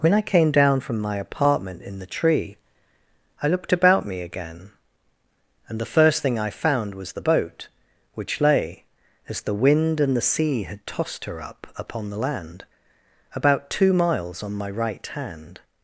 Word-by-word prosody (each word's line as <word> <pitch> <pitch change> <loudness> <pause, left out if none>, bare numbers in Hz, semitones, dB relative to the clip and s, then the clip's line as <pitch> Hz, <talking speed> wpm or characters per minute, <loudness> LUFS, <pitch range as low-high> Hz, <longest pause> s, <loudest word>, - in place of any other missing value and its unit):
When 165 +5 +5
I 215 - +4
came 170 -7 +4
down 140 -2 +5
from 120 -3 -4
my 105 -1 -3
apartment 100 - -1
in 100 0 -10
the 95 - -11
tree, 150 - 0 0.9
I - - +3
looked 180 +4 -1
about 180 +1 +6
me 95 -3 -6
again, 85 +2 -10 1.0
and 115 - -7
the 115 - -3
first 155 +2 +4
thing 125 -5 0
I 105 -1 -2
found 115 -10 -1
was 95 -1 -10
the - - -9
boat, - - 0 0.5
which - - -5
lay, 145 - +2 0.4
as - - -5
the 105 - -3
wind 150 +7 +3
and 135 -3 +2
the - - +1
sea 140 -3 +1
had 100 +1 -12
tossed - - -6
her - - -8
up, - - -13
upon 110 -3 -7
the 100 - -8
land, 105 - -5 0.7
about 140 -1 +2
two 190 -1 +4
miles 160 - 0
on 105 -1 -6
my 100 -1 -5
right 110 0 -4
hand. 80 -2 -10
115 Hz, 175 wpm, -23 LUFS, 100-150 Hz, 1.0 s, about